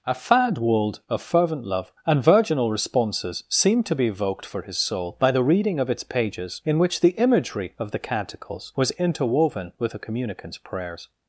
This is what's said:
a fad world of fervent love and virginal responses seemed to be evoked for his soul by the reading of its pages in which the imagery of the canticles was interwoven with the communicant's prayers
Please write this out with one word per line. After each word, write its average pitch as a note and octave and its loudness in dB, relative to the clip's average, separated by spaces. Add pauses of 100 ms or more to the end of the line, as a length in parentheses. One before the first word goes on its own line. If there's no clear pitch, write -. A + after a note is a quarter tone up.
a B2+ 0
fad A#3+ 2
world A2 0 (100)
of A2+ -2
fervent D#3+ 0
love F#2+ -4 (160)
and D3 4
virginal D3+ 4
responses G#2+ -2
seemed A3 2
to - -2
be C3+ 2
evoked G2 -2
for F#2+ -6
his F#2 -8
soul F2+ -4
by C3 4
the B2+ 2
reading F#3 2
of B2+ 0
its A#2+ -2
pages G2 -4
in D#3 2
which F3+ 0
the F3 6
imagery F3+ 0
of G#2 -6
the G#2+ -4
canticles - -8
was C3 0
interwoven C#3+ 0
with A2+ -4
the G#2+ -10
communicant's A2 -8
prayers F2 -8 (180)